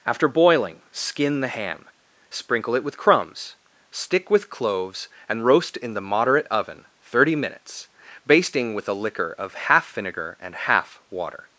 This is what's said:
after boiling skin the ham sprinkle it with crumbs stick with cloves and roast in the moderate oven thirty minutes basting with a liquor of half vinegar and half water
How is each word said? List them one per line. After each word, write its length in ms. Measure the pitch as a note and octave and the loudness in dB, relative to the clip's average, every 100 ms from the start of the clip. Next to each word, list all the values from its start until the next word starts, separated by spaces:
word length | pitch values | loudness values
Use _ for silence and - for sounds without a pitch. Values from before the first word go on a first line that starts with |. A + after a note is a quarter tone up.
after 240 | - A#2+ D3+ | -4 0 2
boiling 540 | D#3 E3+ D#3 F#2+ D#2+ _ | 6 6 6 2 -8 _
skin 500 | - - - C#3+ C#3+ | -12 -10 -2 -2 0
the 60 | B2+ | -4
ham 380 | A2+ G2 D#2 - _ _ _ _ | -6 -8 -10 -14 _ _ _ _
sprinkle 440 | - - A#2 A#2 | -16 -4 -2 0
it 100 | B2 | -2
with 140 | C#3 - | -4 0
crumbs 600 | - D3 E2 - - - _ _ _ | 4 4 2 -12 -18 -20 _ _ _
stick 380 | - - F#3 - | -12 -2 -2 2
with 200 | G3+ - | 0 0
cloves 600 | - A2+ F#2+ F#2 G2 - - - | -6 -2 -2 -4 -10 -16 -20 -6
and 160 | A2+ | -2
roast 320 | A#2 D3+ - - | 4 4 4 -10
in 180 | A#2+ | -8
the 60 | G#2 | -8
moderate 460 | G2 G#2 A#2+ C#3+ - | -2 0 2 0 0
oven 380 | A2 F#2+ D2+ _ _ | -4 -4 -12 _ _
thirty 340 | - A#2+ D3 D3+ | -2 2 2 2
minutes 520 | A2 - - - - _ - - - | -4 -8 -18 -18 -18 _ -20 -16 4
basting 480 | D#3+ F3+ C#3+ A#2 | 6 6 -2 -2
with 140 | G#2 F#2+ | -4 -4
a 60 | |
liquor 400 | G2+ G#2+ G2 E2+ - | -4 -4 -4 -6 -6
of 160 | F#2+ | -10
half 380 | - - D#3 - | -8 2 2 2
vinegar 440 | - G2 F2 E2 F2 | -8 -8 -8 -12 -12
and 160 | F2+ E2+ | -14 -8
half 460 | - G#2+ - - _ | 0 0 0 -20 _
water 380 | F#2 E2 - - | -8 -8 -10 -20